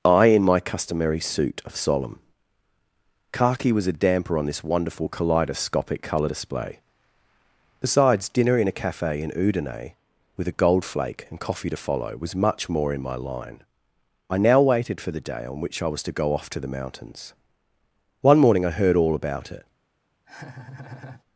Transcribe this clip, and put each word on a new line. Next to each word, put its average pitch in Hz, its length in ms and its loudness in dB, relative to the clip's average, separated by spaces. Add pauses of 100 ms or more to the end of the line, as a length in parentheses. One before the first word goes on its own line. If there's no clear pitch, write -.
I 90 240 8
in 110 140 6
my 92 180 4
"customary 82 600 -2
suit - 440 -4
of - 120 -16
solemn'' 67 420 -2 (1120)
khaki 123 400 2
was 107 140 0
a 90 80 0
damper 90 420 0
on 76 120 0
this 73 160 -6
wonderful, 82 460 -2
kaleidoscopic 80 920 -2
colour 76 260 -2
display. 65 540 -8 (1000)
Besides, 123 480 2
dinner 123 280 2
in 104 120 2
a - 100 -6
cafe 80 420 -4
in 78 140 -6
Udine, 73 600 -2 (420)
with 87 100 -4
a 87 100 -6
gold 90 280 4
flake - 440 -6
and 82 120 -12
coffee - 280 -6
to 78 80 -4
follow, 58 400 -6
was 82 200 -8
much 101 340 0
more 76 240 0
in 67 80 -6
my 65 140 -6
line. 62 480 -10 (680)
I 95 80 0
now 120 240 6
waited 120 400 0
for - 80 -4
the 78 180 -6
day 60 200 -8
on 71 140 -8
which - 200 -6
I 85 60 -2
was 76 160 -4
to 82 80 -4
go 76 200 0
off 73 200 -4
to 80 80 -6
the 67 80 -8
mountains. 65 680 -10 (880)
One 143 160 8
morning 104 280 6
I 87 60 0
heard 92 260 4
all 80 180 4
about 71 360 -6
it. - 160 -16 (1700)